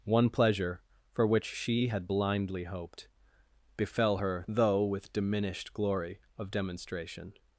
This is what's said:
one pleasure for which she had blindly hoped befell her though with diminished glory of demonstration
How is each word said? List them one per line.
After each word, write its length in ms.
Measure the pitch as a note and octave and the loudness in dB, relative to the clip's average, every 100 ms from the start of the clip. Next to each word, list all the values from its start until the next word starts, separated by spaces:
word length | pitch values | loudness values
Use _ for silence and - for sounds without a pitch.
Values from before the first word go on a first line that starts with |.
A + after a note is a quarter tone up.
one 260 | - A2+ A#2+ | 4 4 4
pleasure 500 | - A2+ G2 F2+ F2+ _ _ _ | 4 4 4 -2 -6 _ _ _
for 140 | - A2 | 0 4
which 180 | A2 | 4
she 440 | - - - A#2 B2 | 2 -8 -2 0 0
had 200 | G#2 | -2
blindly 600 | F2+ G2 G2+ G2+ F#2+ F#2 | 0 0 2 0 0 -4
hoped 440 | F2 F#2 F2 - - _ _ _ _ _ _ - | -6 -8 -10 -14 -20 _ _ _ _ _ _ -4
befell 420 | G#2 - A2+ F#2+ | -2 2 2 2
her 280 | F#2+ F#2 F2 | 0 -2 -2
though 360 | A2 A2 G2 | 2 4 4
with 300 | G#2 G2 - | 2 -2 -4
diminished 600 | G#2+ G2+ G#2 G2+ F#2 - | -2 0 0 -2 -6 -10
glory 460 | - G#2 F#2+ E2+ G2 _ - | -4 -2 -2 -4 -12 _ -12
of 140 | G2+ | -6
demonstration 840 | G2+ F#2+ F2+ - F2 E2 - F2+ - _ | -4 -4 -6 -8 -8 -8 -12 -14 -18 _